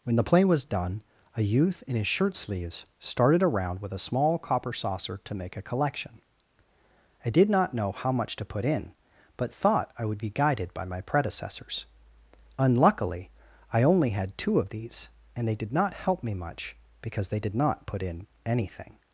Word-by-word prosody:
When 120 -4 +1
the 115 - +5
play 175 +2 +6
was 170 -8 +4
done, 100 -3 -3 0.3
a 110 - +2
youth 145 - +2
in 130 - -4
his 105 -3 0
shirt 190 - +2
sleeves 85 - -4
started 170 +5 +4
around 95 - 0
with 100 -1 -8
a 95 - -5
small 150 - +2
copper 125 -5 -2
saucer 95 -2 -2
to 105 - -8
make 90 -2 -8
a 110 - -7
collection. 135 +6 -3 1.0
I - - -1
did 185 - +6
not 190 -8 +3
know 100 -4 -1
how 130 +6 -2
much 120 -4 -2
to - - -6
put - - -6
in, - - -1 0.4
but - - -4
thought - - +2
I 115 - -4
would 105 -1 -3
be 110 0 -5
guided 130 -8 +1
by 95 - -6
my 90 0 -7
predecessors. 145 - -2 0.7
Unluckily, 125 - +4 0.4
I 115 +2 +5
only 165 -4 +6
had 100 -1 -4
two 210 - +2
of 95 - +1
these, 110 +2 -9 0.3
and 120 - -2
they 110 -1 0
did 110 +3 -7
not 190 +3 +2
help 185 -7 -1
me 110 -3 -3
much 85 -8 -9 0.2
because 105 -4 -4
they 105 - -2
did 105 0 -4
not 150 +4 +1
put 100 -3 -6
in 90 +1 -6 0.2
anything. 115 -4 -4
115 Hz, 190 wpm, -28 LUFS, 100-145 Hz, 1.0 s, play